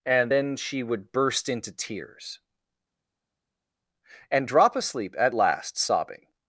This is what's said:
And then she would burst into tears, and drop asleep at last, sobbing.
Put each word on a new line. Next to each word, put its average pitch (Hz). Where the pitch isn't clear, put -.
And 127
then 139
she 131
would 113
burst 135
into 113
tears, -
and 135
drop 156
asleep 120
at 123
last, 98
sobbing. -